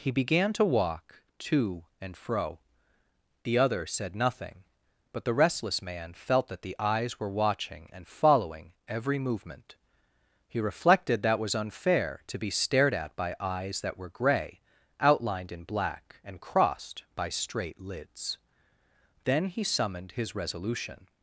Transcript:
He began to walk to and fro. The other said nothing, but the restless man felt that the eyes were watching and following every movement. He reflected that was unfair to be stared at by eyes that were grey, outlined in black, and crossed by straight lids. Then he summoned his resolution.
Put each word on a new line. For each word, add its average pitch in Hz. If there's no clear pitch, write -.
He 139
began 156
to 214
walk 95
to 98
and 92
fro. 85
The 117
other 117
said 92
nothing, 95
but -
the 120
restless 135
man 87
felt 131
that -
the 95
eyes 110
were 104
watching 98
and 92
following 85
every 123
movement. 110
He 120
reflected 113
that 110
was 107
unfair 107
to -
be 104
stared 131
at 80
by 90
eyes 95
that -
were 90
grey, 117
outlined 107
in 85
black, 95
and 98
crossed -
by 85
straight -
lids. 92
Then 151
he 196
summoned 92
his 113
resolution. 92